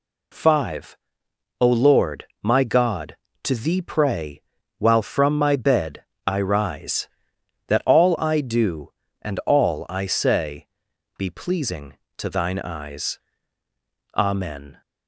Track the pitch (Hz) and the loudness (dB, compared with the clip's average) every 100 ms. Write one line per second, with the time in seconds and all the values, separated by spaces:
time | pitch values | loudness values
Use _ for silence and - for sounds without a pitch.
0 | _ _ _ - 160 151 104 78 - - | _ _ _ 0 2 4 0 -6 -10 -20
1 | _ _ _ _ _ _ 123 120 139 135 | _ _ _ _ _ _ 2 6 6 4
2 | 82 71 - _ 107 127 123 127 120 92 | 2 -6 -14 _ 0 0 2 0 0 -4
3 | 78 - _ _ - 120 127 185 180 - | -8 -14 _ _ -4 -2 0 -2 -2 0
4 | 147 92 78 73 _ _ _ _ 110 113 | 2 0 -6 -10 _ _ _ _ 4 4
5 | - - 143 147 147 143 131 117 80 73 | 2 0 2 2 0 2 2 2 0 -10
6 | _ _ - 98 98 101 101 73 69 - | _ _ -4 -2 0 0 0 -6 -8 -8
7 | - _ _ _ _ _ _ 110 - 147 | -8 _ _ _ _ _ _ 0 4 4
8 | 180 175 156 156 131 117 107 80 71 _ | 4 2 0 -2 0 0 0 -2 -10 _
9 | _ _ 107 98 - 143 98 76 - 92 | _ _ -6 -4 2 2 2 -2 -6 -6
10 | 98 - 135 101 78 73 _ _ _ _ | -4 -2 0 0 -2 -10 _ _ _ _
11 | _ - 95 - - 185 131 80 71 - | _ -6 -6 -6 -4 -4 -4 -8 -10 -18
12 | _ - 98 92 87 95 - 80 73 71 | _ -8 -4 -2 -2 -4 -6 -8 -10 -8
13 | - - _ _ _ _ _ _ _ _ | -8 -10 _ _ _ _ _ _ _ _
14 | _ - 101 98 85 71 71 73 _ _ | _ -2 0 0 -4 -8 -14 -20 _ _